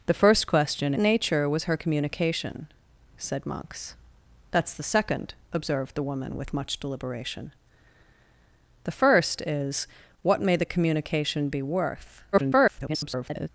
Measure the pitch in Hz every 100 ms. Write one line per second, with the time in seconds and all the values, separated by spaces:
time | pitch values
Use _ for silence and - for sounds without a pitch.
0 | - 170 202 214 - 160 147 - 143 139
1 | 214 226 - 151 143 156 - 156 165 147
2 | 147 - 165 160 - - 151 _ _ _
3 | _ - - 139 139 135 - - - -
4 | - - _ - - 175 - - - 214
5 | - 135 - - - 170 156 139 131 -
6 | 139 135 131 135 143 147 135 - 143 135
7 | 127 120 123 - 131 _ _ _ _ _
8 | _ _ _ _ _ _ _ _ - -
9 | 277 208 - - - 147 139 139 - -
10 | - _ 175 202 196 170 170 180 165 156
11 | - 156 147 151 143 143 135 180 151 -
12 | - - - 294 135 254 247 - 135 156
13 | 147 127 123 - 156